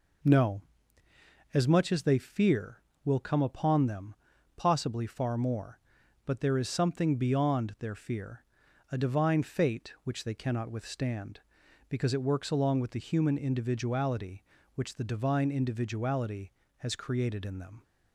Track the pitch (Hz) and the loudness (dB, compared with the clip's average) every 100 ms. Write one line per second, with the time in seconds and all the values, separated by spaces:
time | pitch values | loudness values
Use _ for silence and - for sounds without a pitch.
0 | _ _ 143 139 117 101 - _ _ _ | _ _ 6 6 6 -2 -12 _ _ _
1 | _ _ - _ _ 147 127 165 - 175 | _ _ -20 _ _ 0 4 4 4 0
2 | - 131 - - 208 123 - - _ _ | 2 2 0 2 4 4 0 -18 _ _
3 | 143 135 - 151 135 - 156 151 127 101 | -2 -2 0 0 0 0 2 4 2 -2
4 | 101 - _ _ _ - 175 160 135 117 | -10 -16 _ _ _ -2 0 2 0 -4
5 | 113 - 123 117 123 117 98 - _ _ | -6 -2 -2 0 0 -2 -6 -18 _ _
6 | _ _ - 131 139 135 123 - 175 - | _ _ -6 -2 0 0 0 0 0 2
7 | 165 131 127 135 147 135 110 - 113 104 | 0 2 2 2 2 0 -2 -6 -10 -10
8 | - 113 101 - _ _ _ _ _ 131 | -6 -6 -6 -16 _ _ _ _ _ -2
9 | 131 139 160 160 143 - 156 113 - - | 0 2 4 2 0 0 0 0 -10 -10
10 | - 120 117 110 131 120 117 113 - - | -8 -6 -6 -4 -2 -2 -4 -8 -10 -4
11 | 127 113 101 104 _ _ _ - _ 135 | -4 -4 -8 -14 _ _ _ -20 _ -2
12 | 131 135 131 143 - 147 139 135 123 117 | 0 0 0 0 0 0 2 2 0 -6
13 | - 165 156 143 139 123 117 120 123 123 | -2 2 2 2 0 -2 0 -2 -2 0
14 | 139 117 95 95 _ _ _ - 123 - | 0 -2 -6 -12 _ _ _ -6 -6 -6
15 | 110 113 135 139 139 139 123 113 117 110 | -6 -2 0 2 2 0 0 0 -4 -2
16 | 123 139 113 104 98 _ _ _ 123 - | -2 -2 -2 -6 -10 _ _ _ -8 -8
17 | - 123 123 107 98 92 92 110 _ _ | -2 0 0 -2 -6 -8 -12 -18 _ _
18 | _ | _